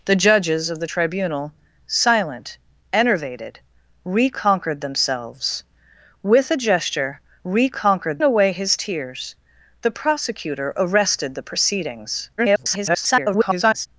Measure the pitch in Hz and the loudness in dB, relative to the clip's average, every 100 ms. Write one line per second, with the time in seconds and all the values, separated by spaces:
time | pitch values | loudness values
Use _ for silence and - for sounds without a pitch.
0 | - 190 202 214 165 160 160 160 165 - | 2 4 6 4 2 -2 -4 -6 -6 -2
1 | 165 190 180 143 147 _ _ _ - - | -2 -2 -2 -4 -6 _ _ _ -6 0
2 | 233 226 165 123 - - _ _ _ 208 | 2 2 0 -8 -14 -20 _ _ _ 2
3 | 247 185 139 123 113 - _ _ _ _ | 2 2 -2 -10 -12 -14 _ _ _ _
4 | 185 196 262 - 208 190 165 143 143 135 | -2 2 2 2 2 2 0 -4 -4 -2
5 | - 127 117 131 - - _ _ _ _ | -2 -2 -6 -8 -6 -6 _ _ _ _
6 | _ _ 196 247 269 320 226 180 - 156 | _ _ 4 4 4 -2 2 2 2 -4
7 | 135 147 _ _ 180 202 262 - 208 190 | -6 -8 _ _ -2 2 2 2 2 2
8 | 160 147 294 220 196 175 196 - - 165 | 0 0 2 4 2 0 -2 -2 -2 -6
9 | 127 131 - - _ _ _ _ 233 - | -6 -12 -14 -16 _ _ _ _ -4 0
10 | 202 202 - 214 160 139 139 - 180 202 | -2 0 -4 -6 -6 -4 -6 -2 2 2
11 | 196 - 143 135 - 151 - 202 147 117 | 2 0 -4 -6 -6 -2 -2 -2 -6 -10
12 | 107 - - - 240 302 - 196 196 175 | -10 -10 -10 -2 2 2 0 -4 -2 0
13 | - 254 214 196 208 180 220 220 - | 2 2 2 2 2 2 2 0 -6